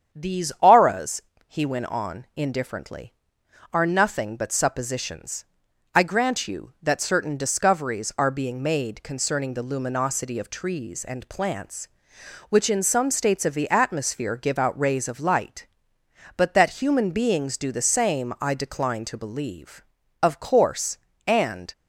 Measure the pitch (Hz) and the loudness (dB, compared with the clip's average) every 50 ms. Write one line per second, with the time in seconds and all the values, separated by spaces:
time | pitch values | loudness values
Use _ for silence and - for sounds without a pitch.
0 | _ _ _ 151 151 190 185 180 175 151 - _ - 185 226 240 190 127 95 92 | _ _ _ -10 -6 -4 -4 -4 -4 -6 -2 _ 10 10 12 12 10 8 4 0
1 | 80 - - - _ _ _ _ _ _ - 165 147 139 131 123 117 - - 117 | -6 -8 -8 -10 _ _ _ _ _ _ -4 -2 -2 -2 -2 -4 -4 -4 -4 -4
2 | 104 92 82 104 123 _ _ - 147 139 123 139 123 - - 92 65 - - 71 | -4 -6 -8 -10 -14 _ _ -4 -4 -2 -2 -4 -4 -4 -8 -10 -10 -10 -14 -14
3 | - - _ _ _ _ _ _ _ _ _ - - _ - 170 170 170 175 190 | -14 -16 _ _ _ _ _ _ _ _ _ -20 -16 _ 0 2 2 2 4 4
4 | 202 208 - - 110 104 110 123 113 - - - - 135 - 135 123 120 127 127 | 2 2 2 -6 -6 -6 -4 -6 -4 -2 0 0 0 0 0 -2 -6 -6 -6 -6
5 | - - 82 - - - - - - _ _ _ _ _ _ _ _ _ _ 175 | -6 -8 -10 -12 -12 -12 -12 -12 -12 _ _ _ _ _ _ _ _ _ _ 2
6 | 180 165 180 220 254 262 247 - - - 95 80 52 123 _ _ - - 147 - | 4 4 2 2 2 2 0 -2 -4 -6 -8 -8 -10 -14 _ _ -2 -2 0 0
7 | - - 190 175 - 151 147 135 135 131 - - - 190 190 156 147 131 117 101 | 0 0 0 0 0 -2 -4 -4 -4 -4 -2 2 2 2 2 2 -2 -6 -6 -6
8 | 110 - - - 139 135 135 139 135 123 123 127 135 156 160 147 127 113 107 - | -6 -6 -2 0 0 0 0 -2 -6 -6 -6 -4 -2 0 0 0 -2 -4 -8 -12
9 | - - 139 131 - - 151 143 139 131 127 123 123 127 139 135 127 127 127 127 | -12 -12 -6 -6 -4 -2 -2 -2 -2 -4 -6 -6 -6 -4 -4 -4 -4 -2 -2 -2
10 | 131 135 135 - - 123 120 113 101 - - - - 185 185 156 117 98 85 - | -2 -2 -2 -4 -6 -4 -6 -6 -6 -8 -10 -8 -6 -6 -4 -4 -6 -8 -10 -12
11 | - - 127 127 113 _ - - 196 196 135 98 - - - - - _ _ _ | -10 -8 -10 -10 -10 _ -6 -4 -4 -4 -4 -6 -8 -12 -14 -16 -16 _ _ _
12 | _ _ _ - - - - - - _ 208 208 - - 208 196 190 - - 240 | _ _ _ -20 -20 -20 -20 -20 -6 _ 2 4 4 4 0 0 0 2 2 2
13 | 262 277 - - - 214 196 - - 165 139 151 147 - 170 214 254 - 185 151 | 2 2 0 2 2 2 2 2 0 -2 0 0 0 2 2 2 2 2 -2 -4
14 | 131 - - - 123 101 113 123 - 143 135 139 127 123 - - 143 139 135 131 | -4 -4 -4 -4 -4 -4 -4 -2 -2 -2 0 2 0 0 0 0 0 0 2 0
15 | 123 - 120 - 143 180 185 123 101 - _ - - _ _ _ _ _ _ _ | -4 -6 -8 -4 0 0 0 0 0 -4 _ -20 -20 _ _ _ _ _ _ _
16 | _ _ _ _ - - - - 180 180 _ 196 175 - - - 262 285 285 269 | _ _ _ _ -20 -16 0 0 0 4 _ 4 4 4 4 -4 0 0 2 2
17 | 220 185 160 220 240 240 196 151 139 135 131 - 143 135 123 123 - - - 247 | 2 0 -2 0 0 2 0 0 0 -4 -4 -4 -4 -4 -2 -2 0 0 2 2
18 | 233 208 156 135 123 120 113 _ 139 143 139 131 139 - - - 139 127 120 110 | 2 2 0 0 -2 -4 -6 _ -4 -4 -2 -2 -4 -8 -4 -2 -2 -2 -2 -4
19 | 113 - - 107 110 104 110 139 147 123 90 82 69 - - - _ _ _ _ | -6 -8 -10 -10 -10 -10 -8 -6 -6 -6 -8 -12 -16 -20 -20 -20 _ _ _ _
20 | _ _ _ _ - 170 147 _ - - 262 240 170 90 - - - - - _ | _ _ _ _ 0 0 0 _ -4 2 4 4 4 4 2 -4 -8 -8 -8 _
21 | _ _ _ _ _ - 226 240 160 113 98 90 90 - - _ _ | _ _ _ _ _ 0 2 2 2 -2 -4 -10 -12 -16 -18 _ _